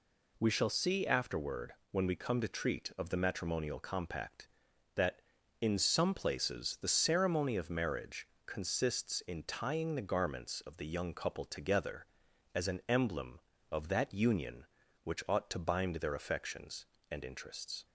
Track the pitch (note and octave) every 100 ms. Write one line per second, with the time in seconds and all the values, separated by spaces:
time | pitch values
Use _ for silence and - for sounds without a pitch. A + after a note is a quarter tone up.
0 | _ _ _ _ A2+ - A2 - F3+ F#3+
1 | F3 B2+ - E2 C#2+ B1+ A#1+ - _ G2
2 | F#2 F#2 - B2 A2 - C3 - - -
3 | F2+ F2+ F#2 - E2+ E2 D2+ - - F#2+
4 | F2 C#2 G#1 - - _ _ _ _ -
5 | F#2 - _ _ _ _ A2+ G2+ - -
6 | F3+ F#3+ F2 C2+ - A#1+ - - - -
7 | - E3+ F#3+ D#3+ C#3+ G#2 D#2+ E2 E2 C2
8 | A1 - - _ - - F2+ - B2+ -
9 | - - - E2+ - - A#2 D#3+ D#3+ D3
10 | G2 F#2 F2 B1+ B1 - - D#2 D#2 F2
11 | F2+ D#2+ - - - - D2+ G2 - F2+
12 | - _ _ _ _ - F#2 F#2 - B2+
13 | B2 D2+ B1+ A#1+ _ _ _ D#2 D#2+ F#2+
14 | C#3 G2 A#2 G2 B1 A#1+ - _ _ _
15 | - E2 - G#2 - G#2+ E2 F2 F#2+ D#2+
16 | D#2 C#2+ - D#2 - - - - - _
17 | _ D2+ B1+ - - - - - -